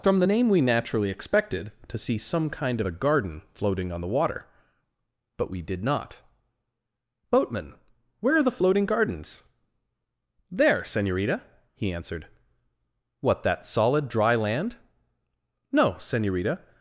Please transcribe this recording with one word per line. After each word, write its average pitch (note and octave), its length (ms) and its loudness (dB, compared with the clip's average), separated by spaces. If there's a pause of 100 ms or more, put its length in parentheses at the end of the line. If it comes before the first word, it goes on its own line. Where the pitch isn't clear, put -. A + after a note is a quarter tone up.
From G3 160 4
the F#3 100 4
name A3+ 220 4
we F#3+ 140 6
naturally A#2 480 2
expected G2 640 -2 (160)
to - 80 -6
see A2+ 200 -2
some D#3 320 0
kind B2 300 -4
of F#2+ 80 0
a F2+ 60 -2
garden F#2+ 500 -2 (120)
floating F#2 380 -2
on E2+ 120 -6
the F2 40 -6
water; C3+ 380 -2 (960)
but - 100 -2
we F2+ 140 -8
did F#2 200 -6
not. C3 380 -4 (1080)
"Boatman, G#2+ 460 0 (440)
where D4 160 2
are D4+ 60 4
the B3+ 160 0
floating F#3+ 260 4
gardens?" G3 600 -2 (1040)
"There, F#3+ 340 2
senorita," G2+ 560 0 (320)
he F#2 220 -4
answered. E2 320 -8 (920)
"What, A#2 240 0
that F2+ 200 0
solid, C3 420 2
dry A2+ 280 2
land?" A#2 420 -2 (960)
"No, A3 240 2
senorita. G#2 640 -2 (200)